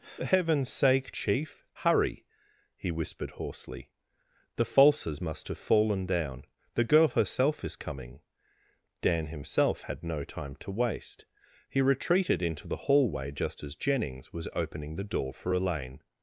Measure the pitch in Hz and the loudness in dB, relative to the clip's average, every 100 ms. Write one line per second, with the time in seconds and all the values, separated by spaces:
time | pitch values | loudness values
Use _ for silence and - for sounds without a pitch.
0 | - - 131 185 165 147 131 - 135 135 | -18 -8 0 2 4 0 0 2 4 4
1 | - - - 113 156 - _ - 175 151 | 0 -4 0 0 -2 -12 _ -2 2 4
2 | 71 55 _ _ _ _ _ _ 92 80 | 2 -2 _ _ _ _ _ _ -4 -2
3 | 78 - 71 - 76 - - 64 - _ | -4 -4 -8 -6 -8 -6 -8 -10 -12 _
4 | _ _ _ _ _ - 117 - 143 - | _ _ _ _ _ -4 2 8 8 6
5 | 82 73 82 78 - 90 - 110 107 95 | -4 -4 -4 -4 -6 -8 2 4 4 0
6 | 92 87 73 64 - _ _ - - 151 | 0 0 -2 -6 -14 _ _ -2 4 4
7 | 160 - 101 - 139 - 80 - - 69 | 4 2 0 2 0 0 -6 -4 -6 -6
8 | 62 67 _ _ _ _ _ _ _ _ | -8 -14 _ _ _ _ _ _ _ _
9 | 95 85 78 76 71 - 143 90 - 69 | 0 2 -2 -6 -2 2 2 0 -6 -6
10 | 82 78 69 - 71 67 - 98 120 69 | -4 -4 -4 -6 -8 -8 -8 -2 -2 -2
11 | - - - _ _ _ _ 135 135 131 | -8 -16 -20 _ _ _ _ 0 2 0
12 | - 185 185 92 85 80 82 80 - 143 | 2 2 4 2 0 -2 -4 -4 2 4
13 | 120 71 69 71 80 - 73 71 - 135 | 4 -2 -6 -2 -2 -2 -10 -4 -2 0
14 | 78 65 - 85 82 - 80 80 76 80 | -2 -6 -8 -6 -4 -2 -2 -4 -6 -6
15 | 101 80 65 - 92 92 92 78 65 67 | -2 -2 -2 -4 -2 0 0 -2 -6 -12
16 | _ _ | _ _